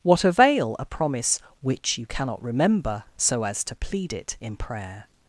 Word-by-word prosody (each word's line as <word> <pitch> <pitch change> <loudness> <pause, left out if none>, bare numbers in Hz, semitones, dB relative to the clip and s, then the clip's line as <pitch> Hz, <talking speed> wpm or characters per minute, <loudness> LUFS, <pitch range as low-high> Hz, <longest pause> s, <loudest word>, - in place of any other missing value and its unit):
What 180 +1 +5
avail 195 - +6
a 135 - -6
promise 140 -7 0 0.2
"which 130 -3 -1
you 115 - -10
cannot 115 -6 -5
remember 125 - 0
so 120 -3 +3
as 100 0 -2
to - - -7
plead 190 -3 -6
it - - -7
in 110 -3 -10
prayer? 100 0 -11
125 Hz, 170 wpm, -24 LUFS, 110-175 Hz, 0.2 s, avail